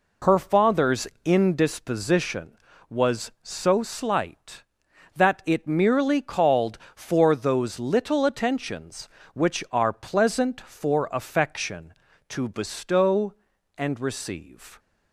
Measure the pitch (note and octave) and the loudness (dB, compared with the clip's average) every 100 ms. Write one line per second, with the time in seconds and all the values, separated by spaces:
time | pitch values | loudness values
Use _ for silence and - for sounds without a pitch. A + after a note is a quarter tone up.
0 | _ _ - F#3+ - G3+ A3 E3+ C3+ B2+ | _ _ 2 2 4 4 4 4 2 0
1 | - _ E3 F#3 F#3+ D3+ D#3 - - A2 | -4 _ 2 4 4 2 0 -2 -8 -6
2 | G#2 F3 - G#2 D#2+ _ _ - _ A#2 | 0 0 0 -8 -12 _ _ -20 _ 0
3 | B2 A#2 - _ - - F3+ G3 A3+ - | 0 0 -8 _ -16 -2 2 2 0 -6
4 | A#3 F#3+ F2 - - - _ _ _ _ | -2 -2 -4 -12 -20 -20 _ _ _ _
5 | - - F#3+ F#3+ - D#3+ D3+ D#3 G3+ C4 | -20 2 2 2 -2 -2 0 2 2 2
6 | C#4 C#4+ - - D#3+ B2+ A2+ A2 - - | 0 -2 -2 0 2 2 0 -6 -20 -20
7 | - E3 D#3+ C#3+ C3+ C3 A#2+ - B2 G#3+ | -2 4 4 4 0 0 -2 -6 -2 -2
8 | - D4 C#4 - A#3 C4 - E2+ E2 - | 0 -2 -2 -2 -4 -4 -6 -10 -12 -18
9 | - _ - B2+ E3+ - - B2 A2+ - | -20 _ -18 -2 -2 -2 -4 0 0 -2
10 | - F#3+ A3 - B3+ B3+ - - D3 D3 | -4 0 2 2 -2 -4 -18 -6 -2 0
11 | C#3 B2+ - E3 D3 - - F2+ E2 _ | -2 -6 -2 -2 -2 -4 -10 -10 -16 _
12 | _ _ _ - B2 G2 G#2 - - F3+ | _ _ _ -6 -6 -4 -8 -8 -2 2
13 | F#3+ G3 G#3 _ _ _ _ - C#3+ B2 | 2 2 -4 _ _ _ _ -6 -4 -2
14 | C3 - - F2 C#2 B1 - - _ _ | -6 -6 -10 -10 -12 -20 -20 -20 _ _
15 | _ | _